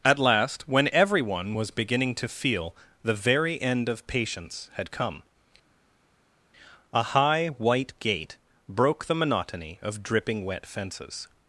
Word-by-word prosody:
At 140 +2 +7
last, 130 +1 +3
when 140 +1 +5
everyone 110 - +3
was 110 -2 -3
beginning 125 +2 0
to - - -3
feel - - -2 0.3
the 115 0 +1
very 135 +10 +2
end 125 -2 0
of 115 0 -4
patience 110 -9 -4
had - - -6
come, - - -5 1.7
a 115 0 +3
high 155 +4 +4
white 125 +4 +1
gate 100 -8 -2 0.3
broke 125 +10 +2
the 165 - +1
monotony 90 - -2
of 105 0 -6
dripping 110 0 -1
wet 95 0 -6
fences. 95 -4 -9
120 Hz, 135 wpm, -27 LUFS, 105-135 Hz, 1.7 s, At